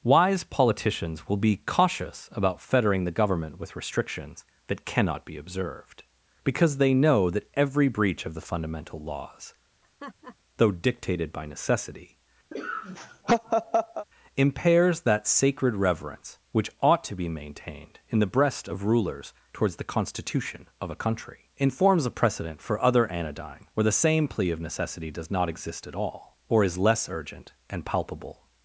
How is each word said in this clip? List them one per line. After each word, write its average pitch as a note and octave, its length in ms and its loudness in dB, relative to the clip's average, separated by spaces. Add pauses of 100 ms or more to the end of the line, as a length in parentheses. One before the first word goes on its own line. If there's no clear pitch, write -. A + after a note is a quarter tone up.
Wise F3+ 400 4
politicians G#2 840 0
will G2+ 80 2
be G#2 240 2
cautious - 680 0
about F#2+ 280 0
fettering G#2 440 2
the F2 80 -2
government E2+ 480 0
with F2 160 -10
restrictions - 720 -6 (200)
that - 200 -6
cannot F2 400 0
be D#2 120 -12
observed, E2+ 680 -8 (380)
because C#3+ 340 2
they C3+ 180 4
know C3 340 4
that F#2+ 240 -2
every C#3 340 2
breach G#2 380 0
of E2 80 -6
the D#2+ 80 -8
fundamental D#2+ 580 -6
laws, D2 540 -12 (1040)
though A2 160 4
dictated F2 600 -4
by D#2 140 -10
necessity, - 720 -6 (2250)
impairs E3+ 640 4
that G#2+ 240 2
sacred C3 520 2
reverence D#2+ 600 -2 (140)
which A2 200 2 (100)
ought D#3+ 220 4
to - 120 -8
be F2 140 -4
maintained D2 680 -12 (100)
in A2+ 80 0
the G#2 160 2
breast C3+ 340 2
of F#2+ 180 -6
rulers F#2+ 500 0 (180)
towards G2 220 0
the - 80 -12
constitution - 840 -4 (140)
of F#2 80 -6
a D#2 60 -6
country, - 640 -6
and C#3 120 2
forms F#3 360 4
a A2+ 40 -2
precedent - 480 -2
for - 220 -2
other B2 300 4
anodyne D#2 640 -6
where A2 80 2
the G#2+ 80 6
same D#3 360 2
plea G2 220 0
of E2 100 -2
necessity E2 520 -6
does D#2+ 180 -10
not F#2 180 0
exist E2 380 -8
at D2+ 80 -12
all, - 460 -8 (100)
or A2 140 6
is F2 120 0
less G2+ 320 2
urgent D#2+ 460 -10 (160)
and F2+ 160 -6
palpable. - 600 -6 (180)